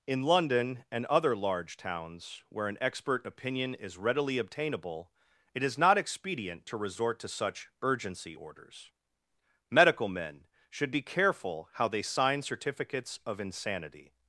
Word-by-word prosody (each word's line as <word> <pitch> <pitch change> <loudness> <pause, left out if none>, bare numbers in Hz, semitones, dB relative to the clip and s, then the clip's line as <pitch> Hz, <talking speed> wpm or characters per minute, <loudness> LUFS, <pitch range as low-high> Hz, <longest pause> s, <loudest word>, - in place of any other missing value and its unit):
In 130 -1 0
London 130 -7 +3
and 120 0 -3
other 160 -4 +4
large 95 -5 -3
towns, 85 -1 -9
where 105 -1 -3
an 100 0 -6
expert 130 0 -1
opinion 130 0 -4
is 95 -6 -12
readily 130 +5 +1
obtainable, 90 - -5 0.4
it 130 - -3
is 135 -2 0
not 185 +6 +8
expedient 140 - -4
to 115 - -6
resort 110 +3 -2
to - - -9
such - - -4
urgency 105 -11 -2
orders. - - -17 0.8
Medical - - +8
men 85 -6 -7 0.2
should 145 -2 -3
be 150 - +1
careful 175 - +1
how 115 - +2
they 105 -2 -2
sign 135 +1 +2
certificates 135 -2 -5
of 110 -2 -5
insanity. 85 - -7
120 Hz, 145 wpm, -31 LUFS, 90-135 Hz, 0.8 s, not